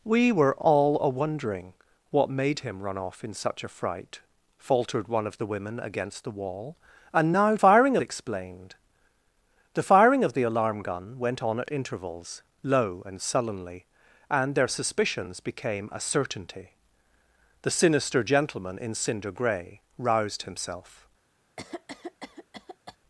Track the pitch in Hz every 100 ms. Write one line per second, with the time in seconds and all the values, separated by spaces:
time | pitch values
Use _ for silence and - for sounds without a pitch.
0 | 214 233 247 196 135 - 165 147 147 147
1 | 123 127 151 151 117 92 92 _ _ _
2 | _ 143 - 135 135 147 127 95 98 95
3 | 92 - 113 98 123 - 117 - 104 87
4 | - - _ _ _ _ - 127 113 120
5 | 101 117 104 - 104 104 101 117 107 101
6 | 95 - 131 101 98 95 120 170 _ -
7 | _ 165 160 180 208 214 190 214 269 226
8 | 120 - - 101 92 90 95 - _ _
9 | _ _ _ _ _ _ _ - - 190
10 | 233 277 175 135 120 113 113 107 98 90
11 | 92 127 120 123 113 113 - 147 123 107
12 | 90 85 87 - _ _ 131 135 107 90
13 | 98 95 - 135 113 98 90 90 _ _
14 | _ _ _ 143 131 143 127 - 135 -
15 | - - 90 90 - - 123 101 104 107
16 | - 151 131 110 87 95 92 _ _ _
17 | _ _ _ _ _ _ 143 - 175 147
18 | - 135 104 143 147 - 92 95 117 110
19 | - 110 101 92 120 95 90 - _ -
20 | 120 113 104 - - 87 - 87 - -
21 | _ _ _ _ _ - - 339 - 277
22 | - _ - - - - - - - _